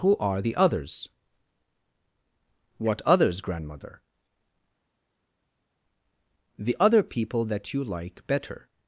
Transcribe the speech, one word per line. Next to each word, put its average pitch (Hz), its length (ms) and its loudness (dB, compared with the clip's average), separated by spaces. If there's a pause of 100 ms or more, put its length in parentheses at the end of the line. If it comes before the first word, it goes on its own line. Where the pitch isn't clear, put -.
"Who 196 160 4
are 98 240 -2
the 110 160 -2
others?" 107 540 0 (1700)
"What 110 240 0
others, 131 400 4
grandmother?" 76 600 -8 (2500)
"The 110 200 -2
other 214 240 6
people 117 440 -2
that 104 260 -4
you 139 100 -2
like 90 440 -8
better." - 420 -4 (200)